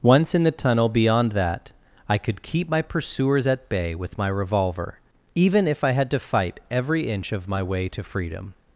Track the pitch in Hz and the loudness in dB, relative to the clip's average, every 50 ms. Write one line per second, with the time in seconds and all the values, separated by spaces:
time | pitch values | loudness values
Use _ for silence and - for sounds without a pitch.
0 | - 120 127 147 160 - - 175 165 160 160 - - 131 117 117 117 113 110 117 | 8 8 6 6 6 4 2 4 4 2 2 2 0 2 2 4 2 2 4 4
1 | 110 110 110 120 120 117 101 101 90 85 87 - _ - - _ _ _ _ - | 4 4 4 2 2 0 0 0 0 0 -2 -6 _ -20 -20 _ _ _ _ -20
2 | _ - 90 87 - - 104 - - - - 165 175 165 160 156 160 - - 165 | _ -2 -2 0 0 -4 -6 -6 -8 -4 -4 -4 -2 0 -2 -2 -2 -2 -6 -6
3 | - - - - 135 135 139 139 123 135 131 131 - _ 107 92 85 82 82 85 | -6 -4 -4 -2 0 2 2 2 2 0 0 -2 -2 _ -4 -2 -2 -4 -4 -6
4 | 90 85 - - 101 98 98 98 98 92 104 101 95 92 87 90 85 - - _ | -8 -8 -6 -4 -4 -2 -2 -4 -2 0 0 0 0 0 -2 -6 -8 -10 -12 _
5 | _ _ _ _ _ _ _ 170 180 190 180 208 190 160 147 - - 135 123 135 | _ _ _ _ _ _ _ 2 2 4 4 2 2 2 0 0 0 0 2 0
6 | 139 127 147 131 - - - 110 92 87 - - _ _ 120 127 127 139 160 160 | 0 0 -2 -4 -4 0 0 0 0 0 -6 -10 _ _ -4 -4 -2 0 -2 -2
7 | - 120 107 98 90 - 113 98 87 98 98 98 95 90 95 92 92 92 - - | -2 -2 -4 -4 -4 -6 -6 -8 -6 -4 -4 -4 -2 -2 -2 -2 -4 -4 -6 -8
8 | 95 - - 101 87 82 85 92 95 95 - _ _ _ _ | -10 -8 -6 -6 -6 -6 -8 -10 -12 -14 -18 _ _ _ _